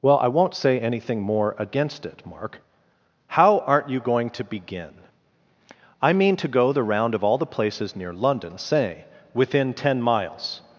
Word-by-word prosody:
"Well, 140 Hz, +1 st, +6 dB
I -, -, +2 dB
won't 180 Hz, +8 st, +2 dB
say 135 Hz, -8 st, +2 dB
anything 115 Hz, -1 st, -3 dB
more 105 Hz, +1 st, -1 dB
against 145 Hz, +7 st, -4 dB
it, -, -, -14 dB
Mark. -, -, -13 dB, 0.7 s
How 205 Hz, -, +6 dB
aren't 145 Hz, 0 st, +1 dB
you 130 Hz, 0 st, -2 dB
going 120 Hz, -1 st, -1 dB
to 120 Hz, +1 st, -8 dB
begin?" 95 Hz, -5 st, -11 dB, 1.1 s
"I 165 Hz, -, +5 dB
mean 195 Hz, +1 st, +4 dB
to 165 Hz, -, -3 dB
go 130 Hz, -1 st, +3 dB
the 140 Hz, -, +1 dB
round 110 Hz, +1 st, 0 dB
of 110 Hz, -, -2 dB
all 105 Hz, -, +3 dB
the 165 Hz, -, -2 dB
places 105 Hz, -, -4 dB
near 90 Hz, -2 st, -9 dB
London 100 Hz, -3 st, -2 dB
say, -, -, -2 dB, 0.3 s
within 130 Hz, +1 st, +1 dB
ten 135 Hz, -1 st, -1 dB
miles. 115 Hz, -3 st, -2 dB
120 Hz, 170 wpm, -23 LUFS, 105-140 Hz, 1.1 s, Well